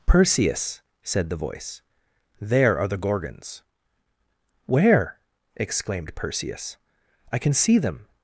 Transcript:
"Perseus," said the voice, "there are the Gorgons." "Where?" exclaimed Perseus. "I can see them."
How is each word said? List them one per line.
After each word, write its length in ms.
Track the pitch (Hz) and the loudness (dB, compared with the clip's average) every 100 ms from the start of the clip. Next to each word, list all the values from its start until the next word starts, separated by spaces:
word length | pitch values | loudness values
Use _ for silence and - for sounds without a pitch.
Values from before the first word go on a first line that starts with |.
"Perseus," 760 | - 175 185 - 90 - - - _ _ | 6 6 6 4 0 0 -8 -12 _ _
said 260 | - 101 80 | -4 -4 -2
the 60 | |
voice, 460 | 85 76 50 - - _ _ _ _ _ _ | -4 -6 -8 -14 -16 _ _ _ _ _ _
"there 380 | 104 127 127 78 | -2 4 4 2
are 80 | 98 | -2
the 100 | 101 | -2
Gorgons." 640 | 98 104 76 55 - - _ _ _ _ _ _ _ _ _ _ | -2 -2 -4 -10 -18 -18 _ _ _ _ _ _ _ _ _ _
"Where?" 540 | - 131 214 175 87 - _ _ _ | -2 2 6 4 2 -10 _ _ _
exclaimed 600 | - 104 - - 92 78 | -8 -6 -6 -6 -8 -8
Perseus. 600 | - 73 - 67 - - - _ _ _ _ - | -8 -8 -6 -8 -10 -14 -16 _ _ _ _ -8
"I 60 | 127 | -2
can 160 | 147 | 0
see 240 | 139 - 226 | 0 4 4
them." 280 | 127 78 - _ | 2 -6 -16 _